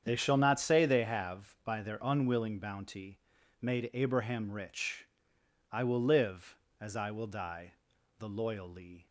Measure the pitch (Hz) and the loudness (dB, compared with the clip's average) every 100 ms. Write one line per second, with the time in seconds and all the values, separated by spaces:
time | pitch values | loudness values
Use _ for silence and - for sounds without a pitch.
0 | - 120 - 139 139 139 - 160 156 127 | 0 0 4 6 6 4 4 6 6 4
1 | 110 113 90 95 101 _ - 107 104 107 | 2 -2 -4 -8 -12 _ -6 -6 -4 -4
2 | 127 143 127 120 113 101 104 98 98 98 | 0 2 4 2 0 -4 -8 -8 -10 -12
3 | 95 98 _ _ _ _ 117 123 117 123 | -14 -18 _ _ _ _ -2 -2 -2 -2
4 | 131 127 110 120 104 104 92 - - - | 2 2 0 -4 -4 -6 -8 -6 -6 -6
5 | - _ _ _ _ _ _ 110 127 120 | -16 _ _ _ _ _ _ -2 0 2
6 | 123 151 110 90 - - _ _ 107 101 | 6 6 4 -2 -16 -20 _ _ -8 -4
7 | 104 107 113 104 90 85 87 _ _ _ | -4 -4 -6 -6 -8 -8 -14 _ _ _
8 | _ _ 107 101 113 104 90 87 87 87 | _ _ -8 -4 -4 -4 -10 -14 -16 -18
9 | _ | _